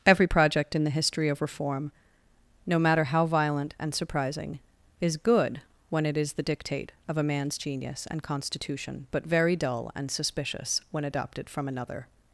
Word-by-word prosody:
Every 190 -1 +10
project 155 -3 +4
in 155 -1 +2
the 150 - +2
history 155 +1 +2
of 145 0 -1
reform, 145 -1 -3 0.7
no 170 -3 +3
matter 160 -1 +5
how 165 +3 +3
violent 150 -3 +1
and 150 -1 -4
surprising, 145 -2 -3 0.4
is 165 -2 +1
good 205 - +4 0.3
when 155 -2 +1
it 150 0 -1
is 150 -1 0
the 155 - -2
dictate 145 -2 -4
of 165 -1 -4
a 155 - +3
man's 145 0 -1
genius 140 -1 -6
and 160 -2 -5
constitution, 140 -1 -5
but - - -2
very 170 +2 +4
dull 125 -7 -3
and 140 0 -6
suspicious 140 -2 -1
when 155 -2 -3
adopted 145 0 -5
from 145 -2 -4
another. 125 -2 -7
150 Hz, 170 wpm, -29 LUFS, 140-160 Hz, 0.7 s, Every